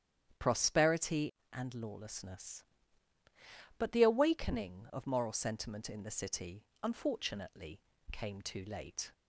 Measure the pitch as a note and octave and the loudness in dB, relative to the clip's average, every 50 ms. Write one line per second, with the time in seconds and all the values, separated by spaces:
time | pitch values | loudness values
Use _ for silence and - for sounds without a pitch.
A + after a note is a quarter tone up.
0 | _ _ _ _ _ _ - _ - C3 A2+ - - - - D#3+ D3+ D#3+ E3 E3 | _ _ _ _ _ _ -14 _ 4 4 4 4 2 4 6 6 6 8 6 4
1 | - - E3+ D3+ D3+ - _ _ _ _ - B2+ B2+ B2+ B2 A#2+ A2+ G#2+ G2+ G2 | 0 0 0 0 0 -2 _ _ _ _ -8 -6 -6 -6 -6 -6 -6 -6 -8 -10
2 | G#2+ G#2 - - - F#2+ F#2 - - - - - - _ _ _ _ _ _ _ | -10 -10 -10 -10 -10 -10 -12 -12 -12 -14 -14 -14 -16 _ _ _ _ _ _ _
3 | _ _ _ _ _ - _ - - - - - - - - _ A3+ - - A#3 | _ _ _ _ _ -20 _ -20 -20 -20 -18 -18 -20 -20 -2 _ -2 2 8 8
4 | A#3 A3 A3+ A#3+ C#4+ D#4+ E4 - - - - A#3 G#3 - F2+ F#2 A2 A2+ - B2+ | 8 8 10 8 6 6 6 2 2 0 0 0 -2 -6 -10 -14 -14 -8 -8 -6
5 | - C3+ C3+ B2+ A#2+ A2 A2 - - A2+ A2 A2 - B2 G#2+ G#2+ - - - G#2+ | -2 0 2 2 2 0 -2 -2 -2 -2 -4 -4 -6 -6 -6 -8 -8 -8 -8 -8
6 | F#2+ G#2+ - - G#2 F#2+ - - F#2 E2+ F2+ G#2 _ _ _ _ - A3+ A#3 - | -8 -6 -6 -4 -4 -4 -4 -6 -6 -8 -10 -12 _ _ _ _ -6 -6 -4 -2
7 | - D4+ B3+ - - - A3 G3+ - - _ - E2+ D#2 D#2+ - _ _ _ _ | -2 -2 -2 -2 -4 -4 -4 -4 -8 -10 _ -12 -12 -12 -12 -14 _ _ _ _
8 | _ - - - A#2 G#2 G2 G2 - - - G2 F#2 G2+ G#2 F2+ C#2+ - - - | _ -10 -8 -6 -6 -6 -6 -8 -10 -8 -8 -8 -8 -6 -8 -8 -10 -10 -10 -10
9 | - - _ _ _ | -10 -10 _ _ _